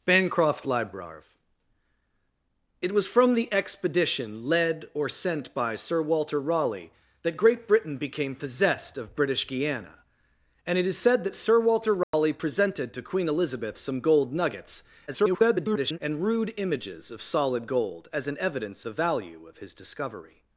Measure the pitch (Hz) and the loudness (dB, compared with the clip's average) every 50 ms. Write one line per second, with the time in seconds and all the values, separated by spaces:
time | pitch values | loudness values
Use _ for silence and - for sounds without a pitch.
0 | _ - 180 185 190 175 - 180 165 151 139 - - 139 127 120 113 98 90 95 | _ 4 4 4 4 4 2 4 4 4 2 0 -2 -2 0 0 -2 -4 -8 -12
1 | 90 82 80 78 _ _ _ _ _ _ _ _ _ _ _ _ _ _ _ _ | -12 -12 -14 -16 _ _ _ _ _ _ _ _ _ _ _ _ _ _ _ _
2 | _ _ _ _ _ _ _ _ _ _ _ _ _ _ _ _ - 180 202 208 | _ _ _ _ _ _ _ _ _ _ _ _ _ _ _ _ -4 0 2 2
3 | 196 - - 240 254 247 247 233 233 - 208 202 196 - - - - 180 135 180 | 0 4 4 6 6 6 4 2 2 2 0 0 0 0 -8 -4 -4 0 2 2
4 | 170 - - - 123 107 107 113 117 139 165 170 170 165 160 156 151 - _ 147 | 2 2 0 -2 -4 -6 -8 -8 -2 0 2 2 2 2 0 -4 -8 -8 _ -4
5 | 147 127 - - - 180 165 151 127 - _ 135 120 117 110 104 - - 170 165 | -2 0 2 2 2 0 -2 -2 -6 -6 _ -2 -2 -2 -2 -2 -2 0 0 -2
6 | 156 151 165 156 151 143 151 147 135 151 170 160 147 123 104 92 85 82 _ _ | 0 0 0 0 0 -2 -2 -2 0 0 0 0 0 0 -2 -4 -10 -14 _ _
7 | _ _ _ _ - 170 165 147 196 226 240 240 - - 202 220 - 160 143 123 | _ _ _ _ -4 -4 -2 4 4 4 4 4 2 4 4 4 4 -2 -6 -6
8 | 151 131 - 151 143 135 131 - 147 135 123 131 196 160 135 113 - - - 131 | -6 -6 -4 -4 -4 -4 -4 -8 -6 -6 0 2 2 2 2 0 -4 -8 -8 -10
9 | 113 104 - - 143 139 131 - - - 135 127 143 151 139 117 101 78 80 _ | -10 -8 -2 -2 0 0 2 -2 -2 -2 -2 -2 -2 -2 -2 -4 -8 -12 -20 _
10 | _ _ _ _ _ _ _ _ _ _ _ _ _ - 180 185 180 190 180 - | _ _ _ _ _ _ _ _ _ _ _ _ _ -2 0 0 2 2 0 4
11 | - 240 247 240 180 196 - - - - 226 233 226 226 226 220 220 220 208 180 | 4 4 4 4 0 0 0 2 4 4 4 4 4 4 2 2 2 0 0 0
12 | 180 _ - 156 156 156 143 - - 151 - 196 202 196 190 - 127 120 - 127 | 0 _ 2 2 2 2 0 0 -4 -2 2 2 2 2 0 -4 -6 -6 -6 -12
13 | - - - 190 180 160 151 165 180 143 127 117 113 107 104 - - 139 131 127 | -10 -4 -2 -2 0 0 0 0 0 0 -2 -4 -6 -6 -4 -4 -4 -2 -4 0
14 | 120 156 160 147 135 123 131 170 175 147 107 92 - - - - - _ - - | 4 4 6 6 4 2 -2 -2 -2 -2 -2 -6 -8 -10 -10 -10 -10 _ -20 -18
15 | - - 135 - 208 202 185 - 226 233 226 185 151 214 214 139 131 - 156 170 | -12 -10 0 0 2 2 4 4 4 4 4 2 0 0 0 0 0 -2 -4 -4
16 | 156 147 151 147 180 214 226 226 226 196 - 214 196 185 156 127 - 101 87 80 | -4 -4 -2 0 0 0 2 0 0 -2 -4 -4 -2 -2 -2 -2 -4 -10 -10 -12
17 | 87 - 117 107 - - - 156 143 135 123 120 117 113 135 123 113 98 87 82 | -12 -12 -8 -6 -4 0 0 2 2 2 0 -2 -2 0 0 0 0 -2 -6 -10
18 | - - - 151 127 143 143 143 185 190 143 131 107 101 98 - - 117 107 147 | -12 -6 -6 -4 -4 -4 -4 -2 -4 -2 -2 -4 -6 -6 -8 -8 -10 -8 -4 -2
19 | 160 170 156 127 98 85 82 80 80 - - - 101 98 - - 95 - - - | 0 0 0 -2 -4 -8 -16 -16 -18 -20 -18 -16 -16 -16 -14 -10 -8 -8 -6 -6
20 | 143 131 107 92 80 80 _ _ _ _ _ | -8 -8 -8 -12 -16 -18 _ _ _ _ _